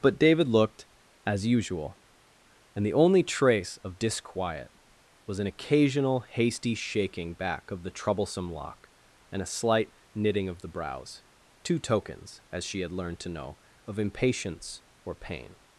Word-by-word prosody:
But 135 Hz, -, +5 dB
David 160 Hz, +2 st, +7 dB
looked 110 Hz, -2 st, +3 dB, 0.4 s
as 105 Hz, 0 st, 0 dB
usual, 115 Hz, -6 st, 0 dB, 0.8 s
and 100 Hz, -, -1 dB
the 105 Hz, -, +1 dB
only 175 Hz, +5 st, +8 dB
trace 120 Hz, -, +3 dB
of 95 Hz, -3 st, -11 dB
disquiet 115 Hz, -1 st, -3 dB, 0.6 s
was 100 Hz, -, -6 dB
an 105 Hz, -, -1 dB
occasional 135 Hz, +3 st, +3 dB
hasty 120 Hz, 0 st, 0 dB
shaking 95 Hz, -6 st, -3 dB
back -, -, -5 dB
of 95 Hz, -4 st, -8 dB
the 95 Hz, -, -8 dB
troublesome 95 Hz, -2 st, -2 dB
lock, 75 Hz, -4 st, -12 dB, 0.4 s
and -, -, -4 dB
a -, -, -5 dB
slight 110 Hz, -2 st, +2 dB, 0.2 s
knitting 105 Hz, -2 st, +1 dB
of 90 Hz, 0 st, -11 dB
the -, -, -10 dB
brows; 80 Hz, -, -9 dB, 0.4 s
two -, -, +1 dB
tokens, -, -, -3 dB
as 90 Hz, -1 st, -6 dB
she 95 Hz, +1 st, -4 dB
had 90 Hz, -1 st, -5 dB
learned 90 Hz, -2 st, -6 dB
to 90 Hz, -, -8 dB
know, 80 Hz, -3 st, -10 dB, 0.3 s
of 110 Hz, 0 st, -7 dB
impatience 115 Hz, +5 st, -2 dB, 0.2 s
or -, -, -8 dB
pain. -, -, -12 dB
105 Hz, 150 wpm, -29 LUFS, 95-120 Hz, 0.8 s, only